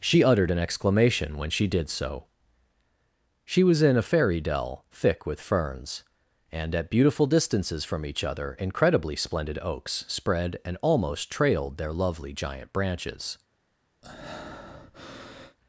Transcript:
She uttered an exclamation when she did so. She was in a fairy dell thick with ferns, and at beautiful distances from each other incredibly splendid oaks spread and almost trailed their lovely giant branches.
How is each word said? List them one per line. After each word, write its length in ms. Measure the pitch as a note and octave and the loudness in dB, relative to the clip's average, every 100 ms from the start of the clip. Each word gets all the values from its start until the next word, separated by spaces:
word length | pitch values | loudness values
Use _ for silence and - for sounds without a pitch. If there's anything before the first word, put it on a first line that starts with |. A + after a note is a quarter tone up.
She 200 | - F3 | 4 4
uttered 260 | C3 A2 F2 | 6 6 4
an 100 | F2 | 2
exclamation 760 | F2 - G2+ G2+ A#2+ - D2+ D2 | -2 0 2 4 4 2 -4 -4
when 140 | D2+ | -4
she 160 | - G#2 | 0 0
did 200 | F2+ D2 | 0 -2
so. 380 | - C2+ C#2 - _ _ _ _ _ _ _ _ _ _ _ | -4 -4 -6 -12 _ _ _ _ _ _ _ _ _ _ _
She 180 | - - | -2 4
was 200 | F#3 D#3+ | 4 6
in 140 | D3+ B2 | 6 4
a 40 | |
fairy 400 | G#2 E3+ A#2+ E2+ | 4 2 4 2
dell 420 | D#2+ D2 B1+ C2 _ | 0 -2 -4 -8 _
thick 360 | - A#2 - - | 0 2 2 -4
with 120 | D2 | -8
ferns, 640 | - F#2+ D2 C2 C2+ - _ _ _ _ _ | 0 0 0 -6 -10 -12 _ _ _ _ _
and 220 | D#2+ E2 | -6 -2
at 160 | E2+ D#2+ | -2 0
beautiful 380 | A2 C#3 - C#3+ | 4 4 4 2
distances 580 | D#3+ - A2 F2 D#2+ | 2 2 0 -2 -6
from 200 | - E2 | -4 -4
each 180 | D2 - | -4 -4
other 340 | D2 C2+ C#2 C#2 | -4 -4 -8 -4
incredibly 580 | F#2+ - E3 D#3 D2+ D2 | -6 2 4 4 0 -6
splendid 420 | - E2 D2+ D2+ | -4 -4 -4 -4
oaks 440 | F2+ C2 - - - | -4 -6 -6 -8 -6
spread 520 | - - F2 F2 - | -4 0 0 0 -4
and 140 | F2+ F2+ | -8 -2
almost 480 | D#3 D#3 D2+ D2 - | 2 2 2 -4 -8
trailed 480 | - D3 E2+ C#2+ C#2+ | 0 2 2 -2 -6
their 160 | D#2 | -4
lovely 400 | E2 F#2 D#2+ C#2+ | 0 -2 -2 -10
giant 380 | C#2+ C#2+ C2+ - | -6 -8 -8 -6
branches. 680 | G2 G2 F2 - - - - _ _ _ _ _ _ - - - - - - - - - - - - - - - _ | -2 -2 -2 -6 -8 -10 -10 _ _ _ _ _ _ -20 -16 -14 -14 -14 -16 -18 -18 -20 -20 -18 -16 -18 -18 -20 _